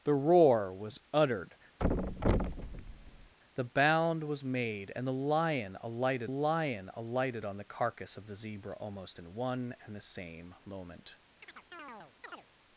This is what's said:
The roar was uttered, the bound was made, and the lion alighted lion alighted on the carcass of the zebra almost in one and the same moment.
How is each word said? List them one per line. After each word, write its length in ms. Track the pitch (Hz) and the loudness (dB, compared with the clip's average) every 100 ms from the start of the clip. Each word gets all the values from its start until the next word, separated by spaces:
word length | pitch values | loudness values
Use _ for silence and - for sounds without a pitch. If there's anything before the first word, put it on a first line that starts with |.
The 100 | - | 2
roar 580 | 143 143 175 151 113 98 | 2 8 10 10 8 2
was 260 | 95 107 - - | -6 -8 -10 0
uttered, 420 | 147 147 107 85 - - _ - - 185 - - - - - - - - - - - - - - - | 4 4 2 -4 -16 -20 _ 0 0 -2 2 4 4 2 -4 -10 -10 -12 -16 -18 -20 -20 -20 -10 -6
the 80 | |
bound 600 | 123 139 147 160 165 165 | 0 4 6 6 2 0
was 200 | 151 143 | -2 -4
made, 480 | 131 127 117 104 98 | -2 0 0 -4 -6
and 120 | - 131 | -4 -2
the 60 | |
lion 640 | 131 143 156 165 143 98 95 | 0 2 2 2 0 -2 -8
alighted 500 | 113 117 127 131 | -6 0 0 0
lion 680 | 143 135 151 165 151 107 95 | -2 0 2 2 0 -4 -6
alighted 500 | - 113 123 131 117 | -8 -2 0 0 -2
on 140 | 104 101 | -6 -8
the 60 | |
carcass 520 | 104 - 120 - 95 | -10 -2 -2 -2 -12
of 120 | - 104 | -12 -12
the 80 | |
zebra 400 | 101 107 104 101 - | -10 -8 -8 -10 -8
almost 420 | 107 101 90 - | -8 -8 -12 -12
in 160 | 85 | -12
one 400 | 101 127 127 123 - | -4 -2 -2 -4 -8
and 100 | - | -12
the 60 | 104 | -12
same 540 | - - 87 82 87 87 | -10 -10 -10 -12 -14 -16
moment. 500 | - 98 87 85 - - _ _ - - - 349 285 220 156 - 466 330 185 _ _ | -12 -12 -12 -14 -18 -20 _ _ -20 -20 -18 -18 -16 -16 -20 -20 -16 -16 -18 _ _